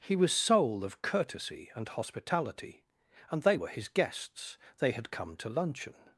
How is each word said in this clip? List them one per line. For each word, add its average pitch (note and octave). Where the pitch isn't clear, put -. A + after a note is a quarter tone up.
He G3
was F3+
soul B2
of G2
courtesy -
and A2+
hospitality, -
and D#3+
they G3+
were -
his -
guests; -
they B2+
had A2+
come E2
to -
luncheon. C#3+